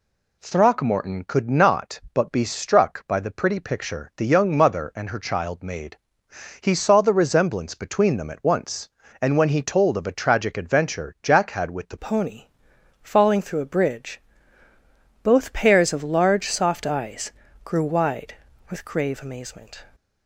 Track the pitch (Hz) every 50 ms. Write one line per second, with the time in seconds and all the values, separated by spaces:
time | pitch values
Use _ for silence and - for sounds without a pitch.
0 | _ _ _ _ _ _ _ _ - - - 175 208 240 240 - 143 117 104 98
1 | - 95 95 92 92 - - 139 117 117 131 147 185 180 101 - - _ - -
2 | - - _ 127 117 - - 127 117 110 - - - - - 202 95 85 _ -
3 | - - 101 98 98 104 - - - 185 202 190 _ - 135 113 - - - 76
4 | 73 - _ - 113 113 151 180 202 190 156 143 160 135 95 85 76 - _ 107
5 | 104 101 113 107 - - 104 90 85 85 90 87 95 92 90 82 76 76 - _
6 | _ _ _ _ _ _ _ - - - - - - 196 185 - - - 202 208
7 | 202 220 202 190 175 139 - 160 185 180 113 92 80 - - _ 95 - - -
8 | 208 202 139 95 78 78 78 - - 151 175 104 - - - - - _ _ _
9 | _ - _ _ 127 135 143 151 156 151 143 151 139 - - 190 202 180 113 98
10 | 82 95 95 - - 135 117 113 107 107 - 104 87 82 131 143 160 143 - -
11 | 76 71 - _ - - 143 180 202 - - 104 90 85 87 90 - _ - -
12 | - - 220 220 196 139 - - _ _ _ _ _ _ _ _ _ _ _ _
13 | _ - - 208 208 214 208 202 190 - - 151 139 139 - 180 190 151 120 113
14 | - - - _ _ _ _ _ _ _ _ _ _ _ _ _ _ _ _ _
15 | _ _ _ _ _ 220 233 262 262 - - - - 226 202 185 175 - - 143
16 | 151 147 160 165 180 190 196 202 - - - - 185 175 170 - - 147 147 139
17 | 120 107 104 - - - _ _ _ _ _ - - - 175 165 156 147 160 170
18 | 165 151 127 123 - - - _ _ _ _ _ _ - 185 - - - - 160
19 | 143 139 135 - 139 135 131 123 123 - - 117 113 110 - - - _ _ _
20 | _ _ _ _ _